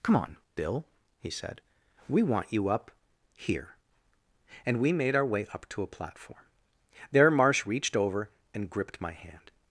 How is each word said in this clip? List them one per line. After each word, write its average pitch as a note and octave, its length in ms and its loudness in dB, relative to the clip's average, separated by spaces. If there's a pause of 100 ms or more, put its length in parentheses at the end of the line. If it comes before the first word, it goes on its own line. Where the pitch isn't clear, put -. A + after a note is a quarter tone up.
"Come A3+ 120 4
on, F2 220 -2 (180)
Bill," F2+ 300 -4 (340)
he - 100 -12
said. - 320 -10 (480)
"We F3+ 140 2
want A#2 280 0
you G2+ 180 0
up G#2+ 220 -2 (440)
here." - 400 -6 (920)
And A#2+ 140 0
we C#3 120 2
made C3+ 240 0
our C#3 100 2
way G#2 280 -2
up - 160 -12
to - 120 -8
a F#2 60 -4
platform. - 540 -16 (720)
There C#3+ 200 8
Marsh C#3 340 4
reached G#2 300 -4
over G2+ 340 -2 (240)
and G2+ 160 -6
gripped - 320 -6
my E2+ 100 -8
hand. D#2+ 400 -20 (180)